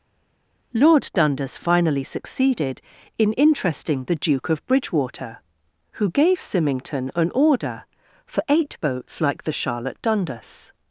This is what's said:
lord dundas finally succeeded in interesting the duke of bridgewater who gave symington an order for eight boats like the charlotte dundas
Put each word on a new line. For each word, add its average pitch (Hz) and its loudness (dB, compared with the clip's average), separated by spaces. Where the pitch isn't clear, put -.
lord 277 4
dundas 143 0
finally 170 2
succeeded 156 -2
in 214 2
interesting 170 2
the 170 0
duke 139 -2
of 160 -2
bridgewater 135 -2
who 202 2
gave 339 2
symington 135 -2
an 165 2
order 247 0
for - -4
eight 302 0
boats 127 -4
like 143 -2
the 156 -2
charlotte 120 -4
dundas 190 -4